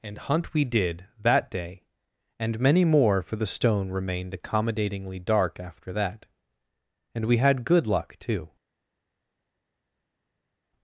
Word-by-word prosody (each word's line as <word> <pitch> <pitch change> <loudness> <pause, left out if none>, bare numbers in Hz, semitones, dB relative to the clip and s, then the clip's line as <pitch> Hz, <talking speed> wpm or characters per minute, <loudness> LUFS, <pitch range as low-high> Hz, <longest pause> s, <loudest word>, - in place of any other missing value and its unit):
"And 105 -1 -10
hunt 160 +9 -2
we 150 -2 +3
did, 95 -9 -1
that - - +3
day, 90 0 -7 0.6
and 110 0 -3
many 150 +8 +5
more 125 - +5
for 90 - -7
the 110 0 -2
stone 100 -2 0
remained 95 -1 -4
accommodatingly 100 -1 -3
dark 95 -1 +1
after 90 +1 -11
that 105 +1 -3 0.9
and 115 -1 -4
we 120 0 +4
had 135 -1 +3
good 170 -1 +3
luck, 105 - -2
too. - - -4
105 Hz, 125 wpm, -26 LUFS, 95-120 Hz, 0.9 s, many